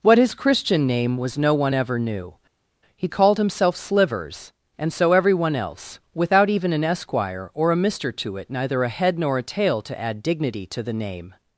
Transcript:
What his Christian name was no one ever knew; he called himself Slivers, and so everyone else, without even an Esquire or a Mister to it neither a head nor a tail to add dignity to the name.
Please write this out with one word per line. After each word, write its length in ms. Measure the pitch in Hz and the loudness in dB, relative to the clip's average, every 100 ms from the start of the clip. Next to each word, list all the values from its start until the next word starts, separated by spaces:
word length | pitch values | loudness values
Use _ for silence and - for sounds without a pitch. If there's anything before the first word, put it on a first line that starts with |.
What 140 | 214 226 | 8 6
his 160 | 247 | 6
Christian 540 | - 277 269 - 170 135 | 2 0 0 2 2 2
name 280 | 120 120 127 | 0 0 -2
was 200 | 123 139 | -4 0
no 160 | 147 | 0
one 220 | 151 139 | 2 2
ever 260 | 135 127 120 | 0 0 -2
knew; 360 | 117 104 87 _ _ _ _ _ _ _ | -2 -4 -8 _ _ _ _ _ _ _
he 120 | 180 | -6
called 300 | - 196 208 | 4 4 4
himself 380 | 208 - 180 - | 0 2 0 0
Slivers, 760 | - 196 180 107 76 - - _ _ - | -2 2 2 0 -8 -14 -20 _ _ -6
and 120 | 160 | -6
so 200 | - 170 | 0 4
everyone 420 | 180 185 185 160 | 4 4 2 0
else, 460 | 139 90 - - - _ | -2 -4 -8 -18 -20 _
without 380 | 170 170 190 202 | -6 2 4 4
even 220 | 208 180 | 2 0
an 100 | 156 | 0
Esquire 720 | 156 180 - 127 98 92 95 | -2 -4 -4 -2 -2 -6 -10
or 160 | - 165 | -2 0
a 60 | 170 | 2
Mister 340 | 196 - 135 | 0 -2 -8
to 280 | - 107 98 | -6 -8 -8
it 120 | - | -8
neither 320 | 131 131 131 | -6 -2 0
a 80 | 123 | -2
head 260 | 107 185 170 | 0 -2 0
nor 220 | 151 131 | -2 -2
a 60 | |
tail 360 | - - 196 113 | -4 -2 -2 -2
to 180 | - - | -6 -8
add 240 | 113 107 | -6 -4
dignity 420 | 151 165 143 104 92 | -4 -2 -2 -4 -8
to 160 | - | -8
the 120 | 113 | -6
name. 420 | 110 104 90 87 _ _ | -6 -6 -8 -14 _ _